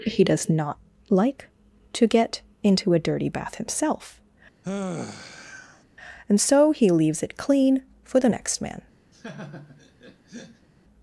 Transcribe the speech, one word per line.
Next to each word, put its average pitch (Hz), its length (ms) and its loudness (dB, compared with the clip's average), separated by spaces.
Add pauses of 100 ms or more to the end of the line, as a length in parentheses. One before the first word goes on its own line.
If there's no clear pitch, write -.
He 208 180 2
does 156 260 0
not 156 280 -2 (320)
like 202 400 0 (440)
to 240 140 2
get - 340 0 (220)
into 190 300 2
a 165 60 4
dirty 147 300 -2
bath - 260 -8
himself, - 640 -6 (2000)
and 208 120 2
so 294 320 4
he 226 180 2
leaves 160 340 2
it - 140 -12
clean 269 460 2 (200)
for - 160 0
the 254 100 4
next - 340 -4
man. - 200 -12 (2250)